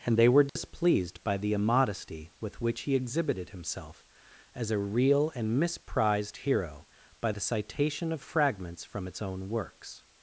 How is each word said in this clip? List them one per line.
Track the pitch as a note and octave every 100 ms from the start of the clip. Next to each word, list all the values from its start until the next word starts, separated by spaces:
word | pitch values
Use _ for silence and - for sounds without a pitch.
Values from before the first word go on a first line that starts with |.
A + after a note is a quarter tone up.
And | - A2+
they | A#2+
were | C3
displeased | C#3 - - - F3 C3+ F2+ -
by | - G2+
the | G#2
immodesty | G#2 G#2+ B2 A#2+ G2 - D#2+ D#2+ _
with | G#2+ -
which | A#2 A#2
he | -
exhibited | C3+ B2+ C#3 D#3 F#2+ F2
himself | F#2 E2 - D2+ - _ - - - -
as | C3 G#2+
a | G#2+
real | G2+ A2 C3 C#3 D#3
and | B2 A2 A#2+
misprized | E3+ - - C3+ G#2+ G#2 G#2 -
hero | C#3 A#2+ E2+ D2 - - - _
by | A2+
the | G2+
citation | - A2 - - D3 - E3
of | D#3
fragments | - D#3+ D3 F#2+ F2 E2+
from | - G2 F#2
its | -
own | G2 F#2+ F#2+
works. | A2+ F2+ - - - _ _